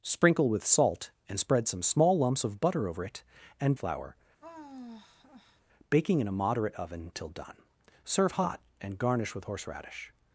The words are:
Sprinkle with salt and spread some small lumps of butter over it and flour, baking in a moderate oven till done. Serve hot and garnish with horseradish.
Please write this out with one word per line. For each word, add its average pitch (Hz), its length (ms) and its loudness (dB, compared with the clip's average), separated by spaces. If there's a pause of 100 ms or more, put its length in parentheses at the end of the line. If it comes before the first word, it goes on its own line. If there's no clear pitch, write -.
Sprinkle 160 480 4
with 107 160 0
salt - 460 2 (180)
and 90 100 -4
spread 123 280 2
some 92 160 -4
small 175 340 4
lumps 135 260 0
of 104 160 -6
butter 165 280 0
over 85 160 -6
it - 200 -10 (360)
and 139 160 2
flour, 69 400 -6 (1700)
baking 160 300 4
in 104 80 0
a 101 40 -4
moderate 104 440 0
oven 85 380 -10
till 82 140 -10
done. 78 300 -14 (460)
Serve - 280 0
hot - 280 -2 (200)
and 98 180 -8
garnish 123 360 0
with 95 100 -10
horseradish. - 680 -10 (220)